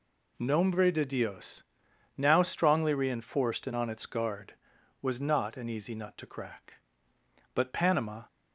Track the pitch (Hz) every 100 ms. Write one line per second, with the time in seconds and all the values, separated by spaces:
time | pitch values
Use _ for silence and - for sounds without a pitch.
0 | _ _ _ _ 123 151 190 175 180 156
1 | 139 131 110 95 - - _ _ _ _
2 | _ - 139 165 175 - 160 156 156 139
3 | 135 120 - 143 120 113 - 120 117 110
4 | - 117 113 101 95 - _ _ _ _
5 | 131 123 143 147 107 127 117 113 104 110
6 | 104 - - - 98 - - - _ _
7 | _ _ _ _ _ - 127 - 175 170
8 | 107 107 120 _ _